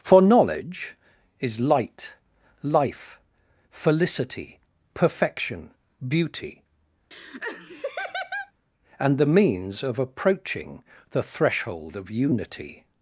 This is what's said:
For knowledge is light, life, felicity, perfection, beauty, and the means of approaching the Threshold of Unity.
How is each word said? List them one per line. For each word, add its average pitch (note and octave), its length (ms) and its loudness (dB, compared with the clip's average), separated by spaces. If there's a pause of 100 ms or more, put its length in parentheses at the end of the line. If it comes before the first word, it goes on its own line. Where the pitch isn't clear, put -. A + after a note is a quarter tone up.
For F#3+ 180 10
knowledge F3+ 760 2 (420)
is A2+ 200 -4
light, C3 540 0 (500)
life, C#3+ 560 -2 (500)
felicity, - 880 -2 (340)
perfection, - 800 -2 (340)
beauty, - 580 -4 (2250)
and C#3 180 0
the D3 140 2
means G#2 520 0
of B2+ 160 -4
approaching C3 840 -4 (280)
the B2+ 120 -2
Threshold E2+ 720 -2
of G2 140 -12
Unity. A2 760 -4 (160)